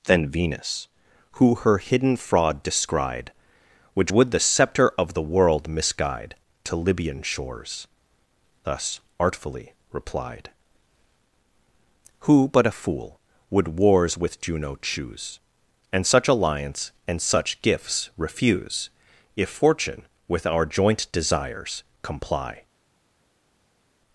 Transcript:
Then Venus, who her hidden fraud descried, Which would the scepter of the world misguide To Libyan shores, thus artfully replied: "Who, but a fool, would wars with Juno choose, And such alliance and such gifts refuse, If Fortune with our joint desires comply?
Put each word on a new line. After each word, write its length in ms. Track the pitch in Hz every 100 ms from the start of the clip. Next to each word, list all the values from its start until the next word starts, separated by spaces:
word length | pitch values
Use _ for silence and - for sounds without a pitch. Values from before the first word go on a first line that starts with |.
Then 240 | - 92 73
Venus, 580 | 76 87 65 - - - _ _ _ _
who 220 | - 123
her 220 | 113 113 101
hidden 400 | - 127 135 123
fraud 460 | - 92 80 71
descried, 680 | 80 - - 80 65 62 - _ _ _ _ _ _
Which 180 | - 87
would 220 | 101 127
the 100 | 87
scepter 520 | - - 131 - 127 -
of 180 | 87
the 80 | -
world 460 | 78 90 87 78 78
misguide 680 | 78 - - 73 62 57 - _ _
To 120 | - 85
Libyan 460 | 85 92 80 69
shores, 680 | - - 65 58 - - - _ _ _ _ _ _ _
thus 380 | - 67 - - _ _
artfully 540 | 92 - 76 64 - _ _
replied: 600 | 71 - - 123 113 - _ _ _ _ _ _ _ _ _ _ _ _ _ _ _ _ _
"Who, 280 | - 147 139
but 180 | 127 110
a 40 |
fool, 480 | - - 71 57 - _ _ _
would 300 | 98 82 80
wars 400 | 101 92 85 -
with 220 | 85 -
Juno 360 | - 82 73 69
choose, 640 | - - 64 52 - - _ _ _ _ _
And 140 | 95 -
such 220 | 127 135
alliance 640 | 123 82 73 71 - - _ -
and 120 | 85
such 400 | - 87 - -
gifts 480 | 113 92 - - - -
refuse, 720 | 80 - 123 92 - - - _ _ _ _
If 140 | - 95
Fortune 580 | - 147 156 - - - _ -
with 180 | 85 -
our 200 | 82 78
joint 440 | 95 101 110 -
desires 720 | 87 78 82 131 107 - - _ _
comply? 600 | - 139 - 73 64 - _ _ _ _ _ _ _ _ _ _ _ _ _ _ _